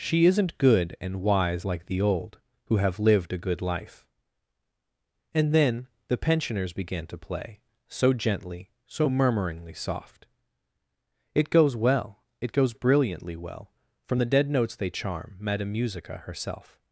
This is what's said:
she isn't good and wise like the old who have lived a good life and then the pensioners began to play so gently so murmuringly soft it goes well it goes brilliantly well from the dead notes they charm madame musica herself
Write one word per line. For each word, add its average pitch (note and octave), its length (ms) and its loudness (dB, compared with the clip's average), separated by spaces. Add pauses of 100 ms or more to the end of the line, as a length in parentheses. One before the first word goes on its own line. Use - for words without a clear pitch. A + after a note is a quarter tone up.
she E3 220 2
isn't F#3 320 2
good G2+ 420 4
and F#2+ 220 -6
wise F#2 460 0
like F2+ 220 -4
the F#2 140 -2
old F#2 380 0 (280)
who A2 100 2
have G2 240 0
lived G#2+ 320 4
a F#2 40 -4
good F2 240 -4
life - 460 -8 (1300)
and D3+ 180 2
then B2+ 360 2 (180)
the A#2+ 100 0
pensioners A2 540 -2
began F2 360 -6
to F2 100 -12
play - 460 -10 (260)
so C3 240 2
gently F#2 580 -4 (160)
so - 220 -2
murmuringly G2 640 0
soft - 520 -10 (1120)
it D3+ 140 2
goes D3+ 260 4
well A2+ 480 0 (160)
it A2+ 140 -6
goes C3 200 2
brilliantly G#2 640 0
well F2 380 -12 (340)
from B2+ 140 0
the B2 40 2
dead C#3 280 2
notes A#2+ 240 0
they F#2 160 -4
charm F2 480 -8
madame G#2 320 -2
musica G2+ 460 -6
herself - 640 -10 (120)